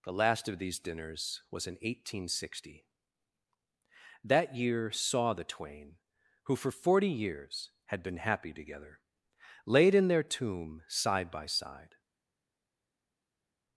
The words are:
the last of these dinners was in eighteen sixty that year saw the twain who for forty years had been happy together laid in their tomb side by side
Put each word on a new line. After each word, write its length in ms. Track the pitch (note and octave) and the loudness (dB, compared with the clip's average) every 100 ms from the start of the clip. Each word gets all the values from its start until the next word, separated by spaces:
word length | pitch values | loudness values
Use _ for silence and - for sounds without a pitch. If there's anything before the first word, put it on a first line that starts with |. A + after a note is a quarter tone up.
the 100 | - | -6
last 360 | F#2 A2 A2+ - | 2 4 2 -2
of 80 | F#2 | -4
these 220 | F#2 E2+ | -4 -4
dinners 640 | F2+ D#2+ D#2+ D#2+ - - _ | -6 -8 -8 -8 -8 -10 _
was 160 | E2+ F#2 | -8 -8
in 100 | F2 | -6
eighteen 460 | A2 B2 - G#2 F2 | -6 -6 -8 -8 -4
sixty 580 | - - - D2+ D2+ _ _ _ _ _ _ _ _ _ _ _ - - - | -6 -6 -12 -16 -20 _ _ _ _ _ _ _ _ _ _ _ -20 -20 -18
that 320 | G#2 C#3+ F3 | 2 4 4
year 340 | B2+ B2 A#2 A2 | -2 0 0 -2
saw 440 | - - B2+ A#2 | -2 0 2 2
the 100 | F#2 | 0
twain 540 | E2 - D2+ D2 D2 E2 _ _ _ _ | -6 -10 -12 -14 -18 -20 _ _ _ _
who 100 | - | -4
for 160 | C3 C3+ | -2 -2
forty 400 | - F3 F#3+ G3+ | 0 4 4 4
years 600 | C3 G#2 D2 C#2 - - _ | 0 -4 -6 -10 -12 -12 _
had 160 | - G2+ | -8 -6
been 160 | F#2 F2 | -6 -4
happy 360 | A2 G#2 E2 | -2 -2 -4
together 480 | D2+ D2 C#2+ D2 - _ _ _ _ - - | -12 -12 -12 -14 -20 _ _ _ _ -20 -16
laid 300 | - C3 F3+ | 4 8 8
in 120 | G3 F#3 | 8 6
their 160 | E3+ | 4
tomb 600 | D3+ - A#2+ F2+ E2 D#2 - | 2 -2 -2 -2 -6 -12 -8
side 420 | - A2+ G2 F2 | -2 0 0 -2
by 180 | D#2+ D2+ | -8 -4
side 480 | - C#2+ C#2 D2+ _ _ _ _ _ _ _ _ _ _ _ _ _ _ _ _ _ _ | -4 -6 -14 -20 _ _ _ _ _ _ _ _ _ _ _ _ _ _ _ _ _ _